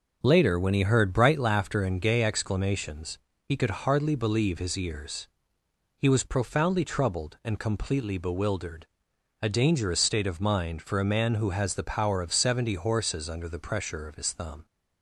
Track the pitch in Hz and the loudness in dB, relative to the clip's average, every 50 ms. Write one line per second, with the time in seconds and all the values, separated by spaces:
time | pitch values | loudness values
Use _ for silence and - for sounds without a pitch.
0 | _ _ _ _ - 120 156 185 160 104 87 87 92 95 101 101 95 98 117 117 | _ _ _ _ 4 6 6 6 6 4 2 2 2 2 4 4 4 4 4 4
1 | 107 95 90 110 117 135 156 147 127 110 104 104 95 - - 107 95 95 95 90 | 4 4 4 4 6 6 4 4 0 2 2 0 0 0 -2 0 0 0 0 0
2 | 87 110 117 120 113 107 101 - - - 98 95 95 98 101 - - - 78 73 | 0 2 2 2 2 0 0 -2 -4 -2 0 0 2 0 0 -2 -4 -8 -10 -12
3 | 80 - - - _ _ _ _ _ _ 143 135 131 107 98 - - 135 139 147 | -12 -12 -14 -16 _ _ _ _ _ _ -2 0 0 -2 -2 -2 0 2 2 2
4 | 147 156 151 123 117 110 107 113 107 98 85 80 90 90 - 98 90 85 78 73 | 2 0 -2 0 0 2 2 2 2 2 0 -2 -4 -4 -4 -4 -4 -4 -6 -8
5 | 71 71 - - - _ _ _ _ _ _ _ _ _ _ _ _ _ _ _ | -10 -10 -12 -12 -12 _ _ _ _ _ _ _ _ _ _ _ _ _ _ _
6 | - 139 131 127 - - - 135 117 - - 151 156 180 190 185 151 - - - | 4 4 4 4 2 0 -2 -2 -2 0 0 2 2 2 2 0 -2 -2 0 0
7 | 135 117 87 85 78 76 - _ _ 120 107 - - 110 104 - - - 139 139 | 0 0 0 -2 -8 -10 -14 _ _ -6 -4 -2 0 -2 -2 -2 0 -2 -2 -2
8 | 120 104 98 92 87 92 87 92 101 104 98 90 90 82 80 80 - _ _ _ | 0 -2 -4 -2 -2 -2 0 0 0 0 0 -2 -4 -8 -10 -12 -18 _ _ _
9 | _ _ _ _ _ _ _ _ - 107 98 117 123 156 170 139 110 92 85 - | _ _ _ _ _ _ _ _ -4 -2 0 2 4 4 4 2 2 0 2 0
10 | - - - 110 98 98 85 80 98 104 104 95 85 82 82 78 - - 104 98 | 0 0 0 0 -2 -2 -4 -2 0 0 2 0 0 -4 -6 -8 -6 -4 -2 0
11 | 98 101 104 110 113 117 117 104 110 101 87 101 104 95 - - - - - - | 0 2 2 2 0 0 0 0 0 -2 -2 -2 -2 -2 -4 -6 -6 -4 -4 -2
12 | 107 104 98 92 87 82 - - - 123 123 123 123 113 101 85 - 110 113 113 | -2 0 -2 -2 -4 -2 -2 0 0 0 0 0 0 -2 -4 -2 -2 0 0 0
13 | 107 - - 80 76 78 80 82 85 82 82 80 - - 110 104 - - - 78 | -2 -2 -6 -6 -8 -8 -8 -8 -8 -8 -10 -10 -8 -6 -6 -6 -6 -6 -8 -8
14 | 78 76 73 - 78 - - - 87 85 78 76 - _ _ _ _ _ _ _ | -10 -12 -12 -8 -8 -8 -6 -6 -10 -10 -12 -14 -18 _ _ _ _ _ _ _